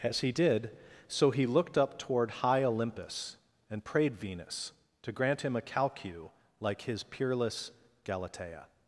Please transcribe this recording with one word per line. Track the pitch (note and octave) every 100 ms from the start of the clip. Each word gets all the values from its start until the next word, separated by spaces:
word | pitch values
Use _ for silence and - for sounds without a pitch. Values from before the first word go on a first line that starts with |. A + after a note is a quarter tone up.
As | A#2+ A2
he | C3+
did | A#2+ E3+ A2 A#2 - - - -
so | - C#3+
he | B2+ B2+
looked | C3+ F3
up | - C#3 -
toward | - B2+ A#2
high | - B2 C3+
Olympus | C3+ A2+ A#2 G#2 E2+ - - - _ _ _
and | G#2+
prayed | - D3 D3+
Venus | G#2 G2+ F2+ - - - _ _ _
to | -
grant | G#2+ C3 C#3+
him | C#3+ A#2+
a |
calcu | - C3+ C3+ - G2 E2+ D#2 _ _ _
like | G#2+ G2+
his | - G#2+
peerless | - - C3 B2+ A#2 - - - _ _
Galatea. | - F#2 F2+ - F2+ D#2+ C2+ _